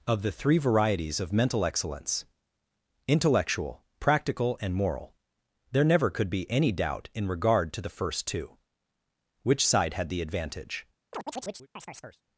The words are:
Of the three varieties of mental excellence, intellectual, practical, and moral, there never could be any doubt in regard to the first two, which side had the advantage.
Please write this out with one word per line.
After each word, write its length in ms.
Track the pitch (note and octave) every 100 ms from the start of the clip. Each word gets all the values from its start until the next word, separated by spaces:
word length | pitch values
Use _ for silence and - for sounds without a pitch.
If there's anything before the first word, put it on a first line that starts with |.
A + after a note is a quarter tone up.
| -
Of 160 | A2
the 80 | G#2
three 260 | - C#3 E3
varieties 600 | C#3 A2 A2 F#2+ D#2 D#2
of 120 | F2
mental 320 | G#2 B2+ A2+
excellence, 640 | F2 - E2 C#2+ - - - _ _ _ _ _ _ _ -
intellectual, 760 | D#3 D#3+ A2 - - D2 - _ _
practical, 580 | - D3 - - A#2+ A#2+
and 140 | G2+
moral, 400 | F#2 G2 B1+ - _ _ _ _ _ _
there 120 | C3
never 260 | D#3 E3+ A2+
could 200 | - G2+
be 200 | G2 F2
any 220 | A#2+ D3+
doubt 380 | F#2 E2 A#1+ -
in 140 | A#2 G2+
regard 440 | F2+ A2 A2 E2
to 80 | -
the 80 | F2
first 360 | - F2+ -
two, 320 | - F2+ C#2 - _ _ _ _ _ _ _ _
which 220 | A2 C#3
side 280 | - A2+ E2
had 160 | E2 E2
the 140 | F2
advantage. 640 | D#2+ F2+ D#2+ - G#1+ - - _ _ A4 D4 F4 - - C3+ - - D3 A#2+ - _